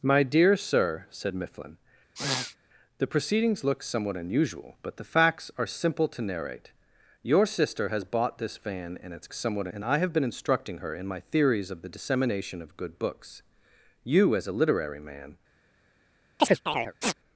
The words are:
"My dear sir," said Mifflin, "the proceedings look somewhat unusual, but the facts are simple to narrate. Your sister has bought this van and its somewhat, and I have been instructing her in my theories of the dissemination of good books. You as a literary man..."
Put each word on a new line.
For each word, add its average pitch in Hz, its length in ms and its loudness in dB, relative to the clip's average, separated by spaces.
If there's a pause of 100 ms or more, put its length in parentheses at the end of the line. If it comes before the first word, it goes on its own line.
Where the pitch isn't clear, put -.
"My 139 200 6
dear 165 340 6
sir," 95 540 0
said 92 240 -4
Mifflin, 82 420 -8 (1200)
"the 135 100 0
proceedings 220 560 2
look 139 180 0
somewhat 101 360 -2
unusual, 92 640 -2
but - 160 -8
the - 80 -10
facts 165 520 2
are 120 80 0
simple 160 440 0
to - 120 -8
narrate. 80 520 -6 (500)
Your 165 220 4
sister 147 420 -2
has 104 160 -2
bought 117 340 0
this 110 200 -6
van 90 400 -8
and 90 160 -12
its - 180 -14
somewhat, 104 420 -2
and 104 100 -8
I 127 160 0
have 175 140 0
been 151 100 2
instructing 123 560 -2
her 78 160 -6
in 92 140 -6
my 95 120 -6
theories 117 520 0
of 85 100 -10
the 92 80 -10
dissemination 104 720 -2
of 78 140 -14
good 85 240 -8
books. - 420 -6 (600)
You 147 320 4
as 92 100 -2
a 95 60 -4
literary 90 480 2
man..." 71 380 -14 (2000)